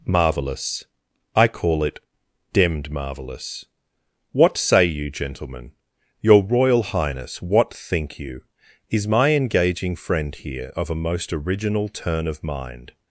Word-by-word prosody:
Marvellous, 80 -7 0 0.5
I - - +8
call 80 -2 -1
it... 75 - -3 0.5
demmed 80 -6 +2
marvellous.... 70 -3 -8 0.7
What - - +5
say 90 - +6
you, 75 -3 -3
gentlemen?... 65 -4 -9 0.5
Your 105 -2 +8
Royal 120 +3 +3
Highness, 75 -10 -4
what 105 +6 +3
think 80 -4 -5
you?... 65 -3 -10 0.5
Is 105 -2 -1
my 120 +7 +4
engaging 90 - +1
friend 80 -2 -3
here 65 -3 -9
of 85 +1 -4
a 80 - -2
most 85 +2 -3
original 100 +6 -2
turn 80 -5 -4
of 75 -1 -6
mind.... 65 -5 -9
80 Hz, 130 wpm, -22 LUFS, 70-95 Hz, 0.7 s, I